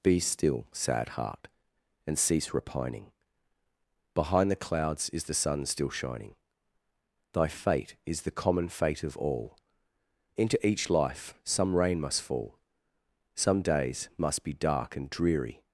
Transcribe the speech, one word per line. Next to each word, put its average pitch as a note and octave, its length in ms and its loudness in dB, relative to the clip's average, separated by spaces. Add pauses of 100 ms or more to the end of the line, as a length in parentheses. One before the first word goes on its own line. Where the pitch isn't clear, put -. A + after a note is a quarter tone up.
Be F2+ 160 6
still, C2+ 520 0
sad A#1 380 -2
heart! G#1+ 380 -6 (580)
and D2+ 120 -2
cease - 360 0
repining; B1 580 -4 (1000)
Behind F#2 360 4
the G2 140 -2
clouds D#2 460 -2
is - 160 -4
the D2+ 80 -4
sun C#2+ 320 -2
still C#2 240 -2
shining; A#1 460 -8 (960)
Thy D#2+ 140 4
fate - 480 0 (100)
is E2 160 -6
the - 100 -4
common F2 380 0
fate D#2 340 0
of C#2+ 140 -6
all, B1+ 400 -4 (800)
Into A2 280 2
each G#2 220 2
life D2 460 0 (100)
some F#2 320 0
rain F2+ 240 2
must C#2 220 -2
fall, A#1 360 -6 (800)
Some G2 260 2
days D2 540 0
must D#2 260 -2
be D2+ 120 -6
dark C#2+ 420 -2
and C#2 140 -8
dreary. D#2 540 0 (100)